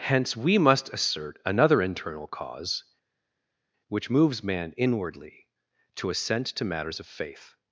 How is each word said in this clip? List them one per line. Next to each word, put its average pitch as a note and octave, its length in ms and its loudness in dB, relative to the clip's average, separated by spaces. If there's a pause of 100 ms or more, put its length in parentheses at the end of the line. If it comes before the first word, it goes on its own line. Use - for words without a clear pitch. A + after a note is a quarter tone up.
Hence C3 340 2
we D#3 220 2
must C3+ 340 4
assert - 520 -6
another A#2 380 4
internal E2+ 440 -4
cause, C#2 580 -8 (1040)
which G#2 200 -4
moves C3 320 4
man F2 320 -2
inwardly F2+ 720 -2 (500)
to G2 120 -4
assent A2+ 380 -2
to - 180 -6
matters D#2+ 340 -4
of D#2+ 60 -14
faith. - 520 -12 (160)